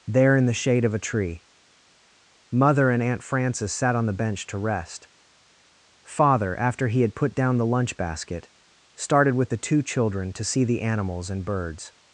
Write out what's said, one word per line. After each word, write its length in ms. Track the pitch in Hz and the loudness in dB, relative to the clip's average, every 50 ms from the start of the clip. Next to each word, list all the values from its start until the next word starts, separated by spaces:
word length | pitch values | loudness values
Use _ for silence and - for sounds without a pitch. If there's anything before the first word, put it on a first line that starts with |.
| _ | _
There 280 | - 107 127 131 135 135 | 2 2 4 6 6 6
in 100 | 135 127 | 4 4
the 80 | 123 117 | 2 0
shade 320 | - - 135 123 123 117 | 0 0 2 2 2 2
of 80 | 113 104 | 2 0
a 60 | 104 | -2
tree. 440 | - - - 110 98 87 82 82 _ _ _ _ _ _ _ _ _ _ _ _ _ _ _ _ _ _ _ _ _ _ | -6 -2 -2 -2 -2 -2 -6 -10 _ _ _ _ _ _ _ _ _ _ _ _ _ _ _ _ _ _ _ _ _ _
Mother 380 | - 123 135 143 147 143 135 127 | 2 4 4 4 4 4 4 4
and 120 | 123 120 | 2 2
Aunt 220 | 120 120 123 123 - | 0 0 -2 -4 -6
Frances 480 | - 139 131 127 127 117 - 107 101 | -4 -2 -2 -2 -2 -2 -4 -6 -6
sat 240 | - - 131 123 120 | -4 -2 0 0 2
on 120 | 117 113 | 2 0
the 60 | 110 98 | -2 -2
bench 340 | 92 113 110 104 92 - | -2 -2 -4 -4 -6 -8
to 100 | - - | -8 -8
rest. 500 | 101 101 110 107 90 82 - - - - _ _ _ _ _ _ _ _ _ _ _ _ _ _ _ _ _ _ _ _ | -4 -2 -2 -2 -4 -6 -10 -16 -20 -20 _ _ _ _ _ _ _ _ _ _ _ _ _ _ _ _ _ _ _ _
Father, 540 | - - - 151 143 135 113 101 92 90 | -10 0 2 4 4 4 4 2 -2 -2
after 300 | - 120 123 117 - 135 | -2 -2 -2 -2 -2 -2
he 140 | 117 110 127 | 0 2 2
had 140 | 120 107 - | 2 0 0
put 180 | - 151 123 - | -2 -2 -2 0
down 240 | 135 131 127 127 | 0 0 2 2
the 80 | 120 117 | 2 2
lunch 300 | 113 120 127 123 113 - | 0 0 0 0 -2 -4
basket, 540 | - 90 85 80 78 - - 87 82 - _ _ _ _ _ _ _ _ _ _ | -6 -6 -6 -4 -8 -8 -10 -10 -10 -10 _ _ _ _ _ _ _ _ _ _
started 400 | - - - 151 143 143 139 123 | -14 -4 2 2 4 4 4 2
with 160 | 127 131 - | 2 0 0
the 80 | 120 | -2
two 240 | 110 - - 156 151 | -6 -2 0 0 0
children 520 | 131 - - 135 113 107 98 98 92 95 95 | 0 0 -2 0 0 0 -2 -4 -6 -6 -8
to 100 | - 107 | -8 -8
see 200 | - - 131 127 | -4 0 0 2
the 180 | 113 120 110 | 2 0 0
animals 480 | 110 113 110 107 98 92 87 87 90 92 | 0 -2 -2 -2 -2 -4 -4 -6 -6 -6
and 160 | 98 95 90 | -6 -6 -4
birds. 480 | 101 101 95 87 82 78 76 - - _ _ _ _ | -4 -4 -4 -4 -6 -8 -12 -16 -20 _ _ _ _